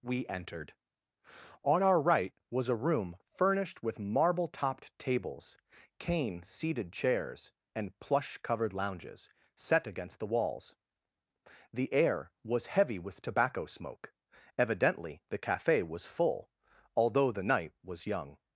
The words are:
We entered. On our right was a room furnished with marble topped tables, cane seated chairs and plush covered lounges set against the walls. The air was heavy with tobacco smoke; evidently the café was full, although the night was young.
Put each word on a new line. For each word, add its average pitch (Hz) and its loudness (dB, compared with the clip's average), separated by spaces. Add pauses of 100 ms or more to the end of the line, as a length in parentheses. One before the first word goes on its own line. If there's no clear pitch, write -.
We 123 -2
entered. 87 -8 (880)
On 165 2
our 190 6
right 135 4 (160)
was 123 0
a 123 4
room 110 0
furnished 196 0
with 117 -2
marble 156 2
topped - -4
tables, 90 -4 (420)
cane 123 -2
seated 117 -4
chairs 90 -2 (220)
and 104 -6
plush - 0
covered 113 -2
lounges 95 -6 (260)
set - 0
against 90 -8
the 104 -4
walls. 92 -2 (960)
The 123 -2
air 123 2 (100)
was 113 -2
heavy 147 4
with 90 -8
tobacco 113 0
smoke; - -12 (460)
evidently 98 0
the - -4
café 104 0
was 82 -8
full, - -2 (460)
although 120 4
the 98 -4
night 98 0
was 90 -8
young. 76 -4 (160)